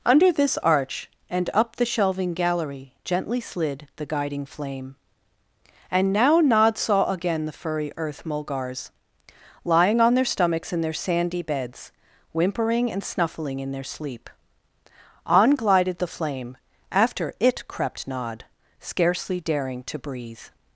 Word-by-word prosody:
Under 300 +10 +7
this 285 -4 +2
arch 145 -5 +1 0.2
and 180 0 -1
up 225 +2 +2
the 245 - +2
shelving 190 -6 0
gallery 160 -7 -2
gently 190 +7 -1
slid 155 - -4
the 150 - -5
guiding 145 -1 -3
flame. 135 -2 -8 1.0
And 190 +1 +3
now 260 +11 +5
Nod 225 -7 +5
saw 195 -3 +3
again 170 -4 -2
the 155 - -5
furry 155 -1 -4
Earth 155 -2 -6
mulgars, 140 -4 -5 0.7
lying 175 +7 +4
on 235 +1 +6
their 260 +1 +3
stomachs 170 -7 0
in 170 - 0
their 160 -1 -2
sandy 175 +1 -1
beds, 135 -6 -5 0.4
whimpering 225 +8 +1
and 195 +2 -4
snuffling 160 -5 -2
in 135 0 -5
their 135 0 -6
sleep. 135 -3 -8 1.0
On 200 +9 +7
glided 190 -9 +3
the 180 - -1
flame; 130 -7 -6 0.3
after - - +1
it - - +2
crept - - -5
Nod, 125 -4 -6 0.3
scarcely 180 +1 0
daring 135 -6 -3
to 150 - -6
breathe. 125 -5 -9
170 Hz, 140 wpm, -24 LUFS, 140-195 Hz, 1.0 s, Under